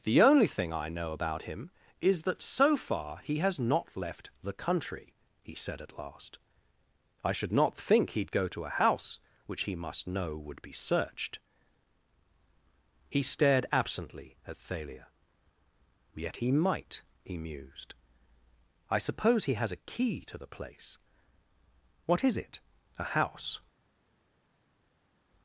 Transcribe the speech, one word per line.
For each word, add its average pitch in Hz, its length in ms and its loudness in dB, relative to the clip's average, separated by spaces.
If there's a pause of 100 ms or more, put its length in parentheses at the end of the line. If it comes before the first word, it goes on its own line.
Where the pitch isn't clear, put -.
"The 131 180 6
only 262 260 10
thing 85 260 -2
I 78 160 -4
know 82 220 -4
about 80 320 -2
him 101 280 -8 (280)
is 175 240 2
that - 180 -2
so 294 340 4
far 78 420 -4
he 151 200 -4
has 180 220 0
not 131 360 0
left - 360 -8 (100)
the 98 120 -6
country," - 600 -4 (300)
he 80 100 -14
said 78 280 -4
at - 180 -14
last. - 400 -12 (840)
"I 92 100 2
should 92 180 -2
not 139 260 2
think - 340 4
he'd 101 200 -2
go 95 160 0
to 85 180 -6
a 76 100 -6
house - 440 0 (260)
which - 180 -6
he 95 120 -2
must 82 320 -6
know 90 300 -2
would 73 240 -12
be - 120 -12
searched." - 680 -2 (1700)
He 139 120 2
stared 139 500 4
absently 80 640 -2 (100)
at 82 100 -10
Thalia. 73 500 -8 (1080)
"Yet 80 220 -6
he 120 140 0
might," 151 520 0 (200)
he 90 140 -8
mused. 73 560 -12 (960)
"I 104 80 2
suppose 226 480 2
he 135 80 2
has 107 180 0
a 90 120 -8
key 220 380 -2
to - 160 -14
the 69 100 -12
place. - 500 -10 (1120)
What 175 160 4
is 254 140 4
it, - 220 -8 (380)
a - 60 -6
house?" - 580 -2 (1800)